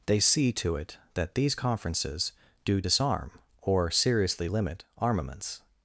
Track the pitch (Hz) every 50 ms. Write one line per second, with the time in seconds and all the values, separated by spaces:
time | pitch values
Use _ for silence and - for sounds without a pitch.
0 | _ - - 107 - - - 156 143 123 113 - - 87 80 73 76 - - -
1 | _ _ _ 87 82 - _ 127 139 143 - - - 123 117 107 - 85 85 -
2 | - 65 71 82 - - - _ - _ _ _ _ - 101 98 92 90 - -
3 | 135 143 104 - 69 - - - _ _ _ _ - - 95 92 87 82 - -
4 | - 127 120 110 98 87 - - 87 82 95 110 101 73 80 - - _ _ -
5 | 113 120 117 90 71 65 65 - - - - - _ _ _ _